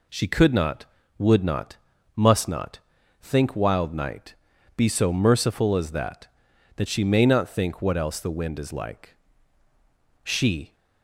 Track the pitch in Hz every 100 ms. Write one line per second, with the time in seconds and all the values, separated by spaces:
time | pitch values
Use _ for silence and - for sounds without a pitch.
0 | _ - 98 - 165 120 80 65 - _
1 | _ _ 104 110 90 69 - - _ _
2 | _ - 110 107 - 76 - - _ _
3 | _ _ - 135 131 104 98 92 82 80
4 | 69 53 - _ _ _ _ - 113 -
5 | 92 90 107 120 123 - 107 95 78 78
6 | 60 - - _ _ _ _ - 104 -
7 | 98 104 123 127 87 - 90 - 95 85
8 | 78 - 92 80 82 76 71 67 55 53
9 | - _ _ _ _ _ _ _ _ _
10 | _ _ - - 127 80 67 _ _ _